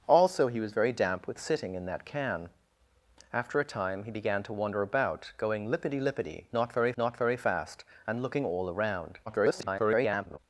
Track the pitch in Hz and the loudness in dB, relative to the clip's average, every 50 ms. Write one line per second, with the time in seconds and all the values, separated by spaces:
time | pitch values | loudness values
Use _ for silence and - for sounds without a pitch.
0 | _ - 139 170 185 185 185 - 143 123 120 113 107 104 104 113 107 127 120 - | _ 8 8 8 8 6 4 2 2 2 2 -2 -2 0 2 2 2 2 4 2
1 | 104 92 92 90 - - 117 - - - 160 151 - 92 92 92 90 92 90 - | 2 2 2 -2 -4 -8 -8 -8 -2 -2 -2 -2 -2 -6 -6 -6 -4 -4 -6 -6
2 | - - - 143 139 123 98 85 85 87 _ _ _ _ _ _ _ _ _ _ | -8 -8 -6 -4 -2 -2 -4 -4 -6 -10 _ _ _ _ _ _ _ _ _ _
3 | _ _ _ _ - _ - 117 123 - - 147 143 - - 110 95 92 95 98 | _ _ _ _ -16 _ -4 -4 -4 0 0 0 0 0 -2 -2 -2 -2 -2 -4
4 | 104 117 107 107 107 110 101 101 101 - 110 101 107 104 101 104 101 98 - 135 | -8 -8 -10 -4 -2 0 0 0 -2 -4 -4 -4 -4 -2 0 -2 -2 0 2 0
5 | 131 92 78 - - - - - 113 107 107 107 104 110 143 170 - 160 143 139 | 2 0 -2 -6 -10 -16 -8 -4 -2 -2 -2 -2 -2 -4 -4 -4 -4 -4 -4 -2
6 | 135 - - - 101 78 80 85 - _ - 117 120 120 - 123 117 123 123 - | -2 -2 -2 -4 -6 -6 -8 -14 -14 _ -2 -2 -2 0 0 2 2 2 2 0
7 | 117 120 120 - 120 117 123 127 - 110 92 82 76 - - - - _ - - | -2 -2 0 0 0 0 0 2 2 2 2 2 -2 -6 -12 -18 -20 _ -20 -10
8 | - - 110 120 127 123 - 147 139 92 87 90 92 90 85 98 107 107 101 90 | -6 -6 -4 -2 -4 -2 -2 -2 0 0 -2 -2 -2 -4 -2 -2 0 0 -2 -4
9 | 80 82 92 - _ 110 107 107 101 107 - - - 98 95 98 110 107 113 113 | -6 -8 -14 -14 _ -4 2 4 4 4 4 0 -4 -4 -2 2 2 4 4 4
10 | 135 107 101 101 98 90 76 76 _ | 4 2 0 -2 -4 -6 -14 -16 _